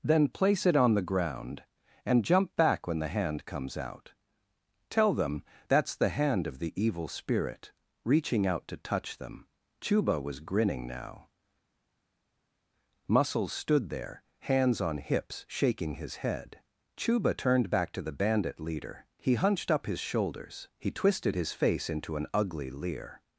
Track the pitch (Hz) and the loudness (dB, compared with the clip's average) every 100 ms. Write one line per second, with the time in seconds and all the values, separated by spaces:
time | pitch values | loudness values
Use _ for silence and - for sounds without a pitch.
0 | 131 156 147 - 190 202 180 147 123 104 | 4 4 4 4 2 4 4 4 6 4
1 | 92 95 82 62 58 69 - _ _ _ | 2 0 0 -4 -8 -10 -12 _ _ _
2 | - 123 104 185 190 - 160 101 - 80 | 2 2 4 2 2 2 2 2 -2 -2
3 | 76 104 87 76 - 76 67 73 62 50 | -2 0 0 -2 -6 -6 -6 -6 -8 -10
4 | - _ _ _ _ _ _ _ _ - | -20 _ _ _ _ _ _ _ _ 0
5 | 214 120 76 76 - - _ 139 - - | 2 2 0 -2 -8 -20 _ 2 2 -2
6 | 107 87 147 104 80 67 82 - 110 85 | 0 2 0 0 -2 -4 -6 0 -2 0
7 | 80 - - 113 69 58 - _ _ _ | -6 -8 -2 -2 -2 -6 -18 _ _ _
8 | 110 156 - 117 98 85 - 82 - 98 | 0 0 2 0 2 -2 -6 -12 -4 -4
9 | - - 60 55 - _ _ _ - 208 | -4 -12 -12 -12 -18 _ _ _ 0 2
10 | 127 78 69 69 78 98 110 65 62 62 | 2 0 -2 -8 -2 0 2 0 -6 -8
11 | 53 - - _ _ _ _ _ _ _ | -10 -14 -20 _ _ _ _ _ _ _
12 | _ _ _ _ _ _ _ _ _ _ | _ _ _ _ _ _ _ _ _ _
13 | - 117 143 120 92 - - 147 90 69 | 2 4 4 0 -2 -6 0 0 2 -6
14 | 60 52 _ _ - 135 131 110 90 73 | -8 -12 _ _ 0 2 2 2 0 -2
15 | - 120 - - - - 135 113 80 76 | -2 -2 -2 -14 -12 0 0 0 -4 -4
16 | 73 - 127 73 - - _ _ _ - | -8 -6 -4 -4 -8 -18 _ _ _ -4
17 | - 233 135 85 131 127 98 101 85 - | 0 2 2 0 2 2 4 0 0 -4
18 | 78 71 104 110 80 - 82 78 52 - | -6 -2 2 2 0 -4 -4 -4 -6 -14
19 | _ _ 131 117 190 202 - 156 - 87 | _ _ 0 2 2 0 0 -2 0 -4
20 | - 117 95 65 - - - _ 101 - | -2 -2 -2 -4 -12 -14 -16 _ -4 2
21 | 190 196 110 87 82 - 113 80 - 78 | 0 2 -2 0 -4 0 2 2 -2 -4
22 | 78 76 76 104 101 78 65 67 90 65 | -4 -4 -2 -2 -2 -4 -6 -4 -4 -4
23 | 55 - _ | -8 -16 _